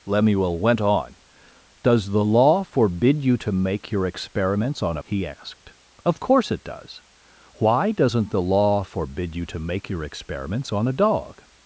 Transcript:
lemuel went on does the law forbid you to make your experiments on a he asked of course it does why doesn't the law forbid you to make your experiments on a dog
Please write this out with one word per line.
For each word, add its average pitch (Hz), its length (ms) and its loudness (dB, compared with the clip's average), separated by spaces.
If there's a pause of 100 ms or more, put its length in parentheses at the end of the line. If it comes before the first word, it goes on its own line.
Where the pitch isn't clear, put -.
lemuel 101 540 2
went 110 220 2
on 98 340 0 (680)
does 117 260 4
the 101 160 2
law 131 380 4
forbid 120 600 2
you 127 140 2
to - 140 -4
make 95 400 -2
your 98 140 0
experiments 101 800 -2
on 82 140 -2
a 76 60 -8
he 98 240 -4
asked - 460 -16 (320)
of 170 140 0
course 254 320 2
it - 120 -4
does - 400 -16 (520)
why 123 360 2
doesn't 117 400 0
the 95 120 0
law 101 400 2
forbid 82 520 -6
you 85 120 -4
to 87 120 -10
make 87 300 -6
your 85 140 -6
experiments 78 720 -8
on 107 140 0
a 131 60 -2
dog 196 500 -2 (220)